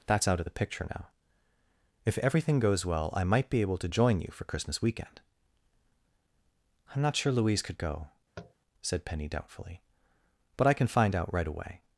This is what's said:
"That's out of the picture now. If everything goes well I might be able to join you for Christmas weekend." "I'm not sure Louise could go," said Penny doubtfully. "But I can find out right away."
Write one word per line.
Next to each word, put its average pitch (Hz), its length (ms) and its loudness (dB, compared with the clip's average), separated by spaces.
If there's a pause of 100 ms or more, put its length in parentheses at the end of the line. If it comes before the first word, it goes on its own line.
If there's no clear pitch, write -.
"That's 104 200 2
out 92 120 2
of 82 80 -4
the - 60 -6
picture - 400 -4
now. - 180 -10 (960)
If - 140 0
everything 151 420 2
goes 101 260 2
well 80 280 0
I 92 100 0
might 110 260 2
be 123 100 2
able 95 180 0
to 90 100 -4
join 113 340 4
you - 140 -4
for - 120 -14
Christmas - 380 -6
weekend." - 400 -4 (1700)
"I'm 139 80 -2
not 147 140 0
sure - 160 0
Louise 110 300 2
could - 160 -10
go," 78 300 -4 (760)
said 87 220 -4
Penny 76 220 -6
doubtfully. - 540 -10 (760)
"But 131 120 2
I 143 80 6
can 123 120 2
find 104 280 4
out 90 180 -2
right 87 140 0
away." 80 340 -10 (160)